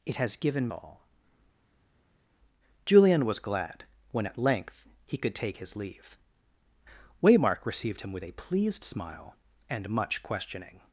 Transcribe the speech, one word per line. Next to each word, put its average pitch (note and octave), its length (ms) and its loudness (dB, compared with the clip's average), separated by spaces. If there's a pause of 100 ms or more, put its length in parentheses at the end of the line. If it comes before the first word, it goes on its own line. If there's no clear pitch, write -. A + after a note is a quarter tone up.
"It - 120 -4
has B2 180 0
given C#3 340 -2
all." - 360 -14 (1800)
Julian F#3+ 400 8
was A2 160 0
glad F#2+ 440 -4 (260)
when A2 160 -2
at - 140 -6
length A#2+ 480 -4 (200)
he - 120 -8
could A2+ 180 -4
take G#2 220 -6
his - 180 -10
leave. - 420 -12 (1040)
Waymark E3 440 4
received A2 360 -4
him G2+ 100 -8
with F2+ 120 -6
a F2 80 -12
pleased G3+ 520 -4
smile, D#2+ 520 -10 (340)
and G#2 180 -8
much A2 340 -2
questioning. F#2 600 -10 (100)